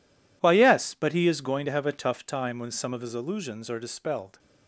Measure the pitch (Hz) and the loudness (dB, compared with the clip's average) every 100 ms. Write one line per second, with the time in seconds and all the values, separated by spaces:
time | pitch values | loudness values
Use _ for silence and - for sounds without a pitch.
0 | _ _ _ _ 175 185 254 165 - - | _ _ _ _ 4 8 8 6 2 -4
1 | 151 165 170 147 131 135 143 143 143 143 | 0 2 2 2 -2 -2 -2 -2 -2 -2
2 | 131 120 - 139 127 120 120 117 127 123 | -4 -4 -6 -4 -4 -6 -8 -6 -6 -6
3 | 120 117 135 214 151 107 113 117 117 - | -6 -6 -6 -6 -6 -10 -8 -8 -8 -8
4 | 165 131 98 _ _ _ | -6 -6 -8 _ _ _